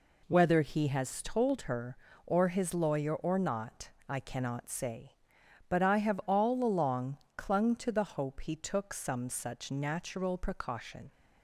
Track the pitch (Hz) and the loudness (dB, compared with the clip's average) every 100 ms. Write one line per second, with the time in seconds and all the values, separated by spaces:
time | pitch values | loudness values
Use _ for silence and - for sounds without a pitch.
0 | _ _ - 175 170 165 147 156 147 135 | _ _ 2 6 8 6 4 0 0 0
1 | 131 - - 220 262 269 - 120 120 - | -2 -6 -2 2 2 0 -2 -4 -4 -12
2 | - - - 175 185 180 175 175 160 151 | -20 -20 0 2 4 2 0 0 0 2
3 | 147 156 170 190 175 117 113 - - - | 0 -2 0 0 0 -2 -6 -12 -20 -18
4 | - 139 - 131 123 120 - - 127 117 | -8 -8 -4 -4 -2 -4 -8 -6 -6 -6
5 | 135 _ _ _ _ - - 175 190 208 | -16 _ _ _ _ -20 -2 2 4 4
6 | 214 190 - 196 226 254 240 185 139 127 | 2 -2 2 2 4 2 2 2 2 0
7 | 127 143 _ - - 196 226 233 - 214 | -2 -8 _ -12 0 2 4 2 0 0
8 | 202 - 135 - - 156 - 196 - - | -2 -4 -4 -4 -6 -6 -4 -4 -4 -8
9 | - 127 123 - 120 120 - 139 147 165 | -4 -4 -4 -6 -8 -10 -6 -2 -2 -4
10 | - 190 185 185 - 180 - 117 - - | -6 -4 -4 -2 -4 -4 -6 -6 -8 -16
11 | 123 _ _ _ | -16 _ _ _